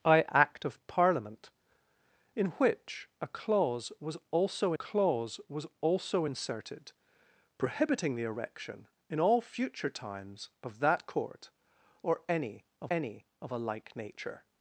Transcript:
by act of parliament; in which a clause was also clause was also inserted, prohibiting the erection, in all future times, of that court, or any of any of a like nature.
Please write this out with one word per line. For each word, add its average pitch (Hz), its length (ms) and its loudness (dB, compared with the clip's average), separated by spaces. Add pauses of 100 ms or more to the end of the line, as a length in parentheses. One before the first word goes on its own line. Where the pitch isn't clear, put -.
by 160 260 8
act - 360 4
of - 220 -6
parliament; 143 600 2 (840)
in 196 120 2 (100)
which - 500 0 (140)
a 147 60 -6
clause 143 720 0
was 147 180 -6 (140)
also 180 420 2
clause 151 760 0
was 143 180 -8 (140)
also 175 440 2
inserted, - 680 -8 (640)
prohibiting 160 560 0
the 117 80 -4
erection, 113 640 -8 (220)
in 156 120 -2
all 226 200 6
future 240 500 -4
times, 101 580 -12 (140)
of 110 160 -10
that 147 280 2
court, - 440 -6 (500)
or 170 280 0
any 131 360 -2 (160)
of - 100 -8
any 123 360 -4 (160)
of 135 100 -8
a 123 80 -2
like 110 380 -6
nature. - 480 -10 (160)